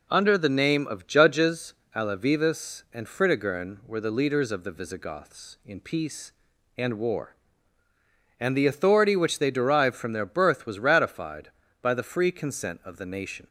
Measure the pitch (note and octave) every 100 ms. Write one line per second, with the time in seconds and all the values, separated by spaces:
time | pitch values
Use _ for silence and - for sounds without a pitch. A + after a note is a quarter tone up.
0 | _ F3+ G3+ G3+ D#3 C3+ C#3+ D3 C#3+ G2+
1 | - C#3+ D#3+ C#3+ E3 E3 - _ _ A2
2 | G#2+ G2 B2 D3+ D#3+ D3+ - - _ A#2
3 | A2 - F#3+ C3 G2+ F2+ F2+ G#2 - A2
4 | A2 A2 C#3+ D3 B2 G2 F#2 D#2+ F2 F2+
5 | F2 D2+ D2 - - - - F#2+ - E3
6 | D#3 - - _ _ _ _ - B2 G#2+
7 | A#2 F#2 - _ _ _ _ _ _ _
8 | _ _ _ _ B2 C3 C#3+ C3 F#3+ G#3+
9 | G#3 G3 E3 - C#3 B2+ B2 D3 C3 -
10 | A#2+ A2 G2+ F3 F#3 C#3 - G2 B2+ D#3+
11 | B2 - D#2+ D2+ D2+ _ _ _ B2 B2
12 | A#2 F3 F3+ F3 D3 - G2+ E2+ F#2+ E2+
13 | F#2 G2 F#2+ - F2